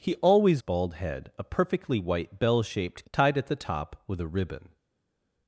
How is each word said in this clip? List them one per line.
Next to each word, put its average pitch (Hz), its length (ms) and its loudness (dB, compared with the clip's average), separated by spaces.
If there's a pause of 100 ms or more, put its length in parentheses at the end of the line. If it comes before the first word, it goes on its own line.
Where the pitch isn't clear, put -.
He 175 120 0
always 185 480 4
bald 90 380 -2
head 78 420 -8
a - 80 -8
perfectly 175 560 -2
white 87 400 -2
bell 117 240 2
shaped 92 500 -6
tied 139 240 2
at 135 120 -4
the 151 60 -2
top - 540 -8
with 95 100 -4
a 85 80 -6
ribbon. 80 440 -6 (800)